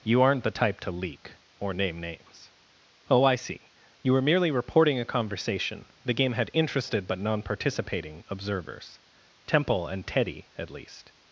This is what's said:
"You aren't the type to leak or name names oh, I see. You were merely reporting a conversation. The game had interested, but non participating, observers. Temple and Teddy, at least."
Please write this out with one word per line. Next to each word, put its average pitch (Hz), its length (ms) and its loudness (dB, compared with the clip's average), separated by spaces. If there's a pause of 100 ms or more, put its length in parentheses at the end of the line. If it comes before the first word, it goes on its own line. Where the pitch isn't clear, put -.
"You 117 180 4
aren't 131 240 4
the - 80 0
type 107 300 0
to 95 120 -6
leak 90 440 -8 (240)
or 196 140 -4
name 180 260 -2
names - 520 -12 (580)
oh, 131 140 6
I 131 120 4
see. - 360 -12 (300)
You 127 120 4
were 131 80 4
merely 165 300 2
reporting 139 480 4
a 117 60 -4
conversation. 101 800 -4 (200)
The 123 80 0
game 127 200 2
had 113 200 -2
interested, 127 540 0
but 92 120 -2
non 107 220 0
participating, 80 880 -4
observers. 98 680 -8 (460)
Temple 113 420 0
and 95 180 -6
Teddy, 95 420 -2 (100)
at 82 120 -8
least." - 420 -16 (200)